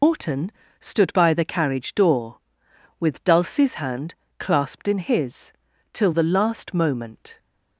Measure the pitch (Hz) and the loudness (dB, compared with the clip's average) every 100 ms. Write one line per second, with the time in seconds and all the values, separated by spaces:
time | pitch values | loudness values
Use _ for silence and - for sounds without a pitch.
0 | 311 320 - 135 175 _ _ _ - - | 4 2 -4 -4 -4 _ _ _ -6 0
1 | 185 190 170 160 160 - 147 135 - - | 2 4 2 2 -2 -2 -2 -2 -4 2
2 | 185 131 113 - _ _ _ _ _ _ | 2 2 -4 -16 _ _ _ _ _ _
3 | 160 - - 170 175 - 277 - 143 123 | -4 -2 2 2 2 0 0 0 -6 -6
4 | 156 - _ _ - 156 139 - - 202 | -8 -12 _ _ 0 0 0 -6 -4 -4
5 | 175 220 127 - - _ _ _ _ - | 0 -2 -2 -10 -20 _ _ _ _ -2
6 | 196 160 160 185 220 220 - 175 160 123 | 0 2 0 0 0 -4 -4 -2 0 -2
7 | 117 110 - - _ _ _ | -8 -14 -20 -20 _ _ _